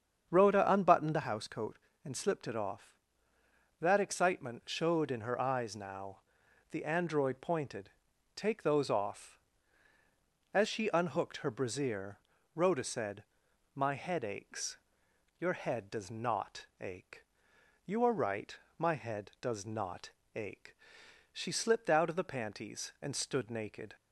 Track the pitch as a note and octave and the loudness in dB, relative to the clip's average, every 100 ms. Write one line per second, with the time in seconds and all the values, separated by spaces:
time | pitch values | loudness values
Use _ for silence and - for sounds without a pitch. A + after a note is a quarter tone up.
0 | _ _ _ E3+ G3+ G3 - G3 F3+ E3+ | _ _ _ 6 8 6 4 4 8 6
1 | D3+ D3+ C#3 G#2+ - - G#2+ - _ _ | 6 0 -2 -4 -6 -6 -6 -8 _ _
2 | D#3 B2+ G3+ F#3 - A2+ G2+ G#2+ - _ | -10 -2 -2 -2 -4 -2 -4 -6 -14 _
3 | _ _ _ _ _ _ _ _ E3 G3+ | _ _ _ _ _ _ _ _ 4 4
4 | G3 - F#3 F#3 B2+ A#2 - - E3 E3 | 2 2 2 2 -6 -10 -8 0 2 2
5 | D3 A#2+ A2 B2 C3 C3 A2+ G#2+ G2 G2 | 2 -2 -2 0 0 0 -2 -6 -8 -8
6 | G2 F#2 _ _ _ _ _ D#3 D3+ E3 | -10 -14 _ _ _ _ _ -6 0 0
7 | E3+ D3+ C3+ C3 - E3 C3 G#2 F#2+ _ | 2 2 0 -2 -2 -2 -2 -8 -12 _
8 | _ _ _ - G#3 A3 D#3+ D3 C3 A2 | _ _ _ -4 -4 0 2 4 4 2
9 | G2+ G2+ - - _ _ _ _ _ _ | 0 -6 -18 -20 _ _ _ _ _ _
10 | _ _ _ _ _ F#3 G#3+ - A3 E3 | _ _ _ _ _ 2 2 0 0 2
11 | F3+ D3 C3+ - D3+ A#2 B2+ A2+ C3+ G#2 | 0 -2 -4 -4 -6 -2 -4 -2 -2 -2
12 | G2 - _ _ _ D#3 F#3 D3 A2+ - | -8 -14 _ _ _ 0 2 2 -2 -4
13 | G#2 G2+ - _ _ _ _ C#3 C#3 C3+ | -4 -6 -16 _ _ _ _ -2 -2 -2
14 | - E3+ G#2+ G2+ - - - - _ _ | -4 -4 -2 -6 -10 -10 -8 -10 _ _
15 | _ _ _ _ F3 F3 E3+ A#2+ G2 A#2 | _ _ _ _ -4 -2 -2 -4 -4 -8
16 | F#2+ A2 A#2+ G#2 - - - _ A2+ F#2 | -8 -4 0 0 -2 -10 -18 _ -10 -10
17 | _ - _ _ _ _ _ _ - G#3+ | _ -20 _ _ _ _ _ _ -6 2
18 | A#3+ G3+ G#2+ G2+ - - _ _ D#3+ D3 | 2 4 2 0 -6 -16 _ _ 0 0
19 | A2+ G#2 G2 _ C3 G#2+ G#2 A2 F#2 G#2 | -4 -6 -8 _ -4 -4 -4 -4 -4 -6
20 | - _ _ A#2 G2+ - - _ - - | -14 _ _ -8 -8 -10 -20 _ -20 -20
21 | - - _ - - D3+ A3+ A3+ - D#3 | -20 -20 _ -10 -4 -2 2 2 6 4
22 | E3 D#3+ F3+ C3 G#2+ - A2 A#2 - _ | 4 0 -2 -4 -6 -6 -10 -8 -12 _
23 | - - - C#3 A2 A2+ G#2+ - A2 - | -6 -4 -2 -2 -2 -4 -6 -10 -14 -14
24 | _ | _